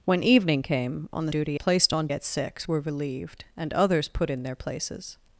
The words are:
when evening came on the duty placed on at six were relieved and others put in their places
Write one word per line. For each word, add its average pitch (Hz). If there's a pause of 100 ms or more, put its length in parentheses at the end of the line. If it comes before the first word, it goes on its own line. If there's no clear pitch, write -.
when 180
evening 180
came 143
on 160
the 151
duty 151
placed 180
on 156
at 139
six -
were 160
relieved 147 (120)
and 160
others 175
put 156
in 131
their 131
places - (220)